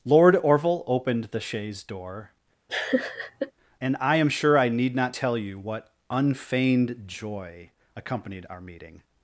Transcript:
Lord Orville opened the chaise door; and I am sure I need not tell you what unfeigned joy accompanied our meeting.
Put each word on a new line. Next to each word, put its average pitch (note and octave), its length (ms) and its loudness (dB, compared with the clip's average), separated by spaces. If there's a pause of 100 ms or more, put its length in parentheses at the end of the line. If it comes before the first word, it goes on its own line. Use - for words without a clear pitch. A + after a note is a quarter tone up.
Lord E3 340 8
Orville D#3+ 500 2
opened A#2+ 420 0
the A2+ 100 -6
chaise G#2 440 -8
door; F#2+ 480 -12 (1500)
and C3 180 -2
I C#3 160 2
am D#3 140 4
sure D3 280 4
I B2+ 120 4
need B2 260 0
not B2+ 220 -2
tell A#2+ 240 -2
you G2 200 -8
what G#2+ 320 -10 (200)
unfeigned B2+ 960 0
joy F2+ 640 -12 (260)
accompanied G2 540 -8
our F2+ 100 -14
meeting. E2+ 420 -18 (220)